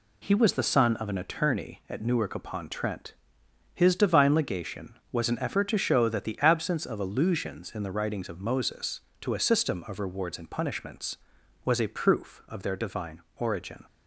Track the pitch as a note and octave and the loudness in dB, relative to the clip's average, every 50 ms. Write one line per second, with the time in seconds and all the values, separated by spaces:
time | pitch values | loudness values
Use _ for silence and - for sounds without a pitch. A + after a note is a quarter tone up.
0 | _ _ _ _ - - G2+ G#2 A#3+ F#3 - - A#2 - - C#3+ B2 A#2 A2+ - | _ _ _ _ 0 2 4 6 6 4 4 0 -2 2 4 4 4 4 2 0
1 | A2+ G2+ G2 F#2 F2+ - - - D3+ D3+ B2+ F#2+ - F#2+ G2 - _ _ - A2+ | -2 -2 -2 -4 -4 -6 -4 0 0 2 2 0 -4 -8 -12 -16 _ _ -8 -4
2 | G#2 A#2 B2 A#2 A2 F#2+ - G2 - - - F2+ E2 D#2 - - - A2 F2 - | 0 0 2 2 0 -2 -4 -8 -8 -6 -8 -8 -8 -8 -6 -4 -2 -2 -4 -4
3 | _ - - _ _ _ _ _ _ _ _ _ _ _ _ - F3 F#3 F3+ F#3 | _ -18 -20 _ _ _ _ _ _ _ _ _ _ _ _ 4 4 4 6 4
4 | G#3 E3+ F3 D3+ C#3 C#3+ D3 D#3+ D3 - G#2 F2+ E2 - - - - - - - | 2 6 6 6 6 6 4 2 2 0 -4 -4 -4 -6 -10 -10 -12 -14 -16 -20
5 | _ _ - A#2 A2+ A2+ A#2 A#2 B2+ B2 - G3 G3 - A3+ G3 - - D3+ B2 | _ _ -2 0 0 0 0 0 -2 -2 0 0 0 2 0 -2 2 2 4 4
6 | A#2 A2+ G#2+ G#2 - A2+ G2+ - C#3+ D#3 E3+ D#3+ - - F3 D#3 - - A#2+ G2+ | 4 4 2 0 -2 -4 -2 4 4 4 4 4 0 -2 -2 -2 -2 -4 -4 -4
7 | G2 F#2+ G2+ B2 D#3+ F#3+ F3+ - - - - - F2 - - G#2+ G#2 G2 F#2 G#2+ | -4 -2 0 2 2 2 2 0 -2 -6 -10 -10 -14 -10 -6 -6 -4 -2 -2 -2
8 | G#2+ A2 G#2 G2 F2+ - E2+ F2+ F#2+ A2+ B2+ C3+ A#2+ - - - - - - - | -2 -2 -2 -4 -6 -8 -8 -6 -2 -2 0 0 -2 -2 -6 -6 -8 -8 -8 -10
9 | _ _ _ _ - C3 A2 - - - A#3 G#3 - - G#2+ F2+ - - G2 G2+ | _ _ _ _ -4 -4 -2 0 2 2 2 2 2 -2 -2 -4 -4 -8 -6 -6
10 | G2+ F#2 F#2 F#2+ F#2 F2 - - E2+ - - - E3 D3+ - - - - - - | -6 -4 -4 -4 -6 -6 -6 -10 -12 -8 -6 -4 -4 -4 -4 -6 -10 -12 -12 -10
11 | - - - _ _ _ _ _ _ _ _ _ _ B2+ B2 A2 A#2 G2+ - - | -10 -10 -10 _ _ _ _ _ _ _ _ _ _ 0 2 2 0 -2 -2 2
12 | - G3+ D#3+ - - - - - - - A2 G2+ - G2 F#2+ F#2 A2+ G2+ - F#2+ | 4 4 4 4 0 -12 -20 -20 -16 -12 -12 -6 -4 -4 -4 -2 -4 -4 -4 -6
13 | E2+ E2 D#2+ E2 _ _ _ - - A#2 G#2+ F2+ - - - - - _ _ _ | -8 -8 -12 -16 _ _ _ -6 -4 -2 -2 -4 -6 -10 -16 -16 -20 _ _ _
14 | _ | _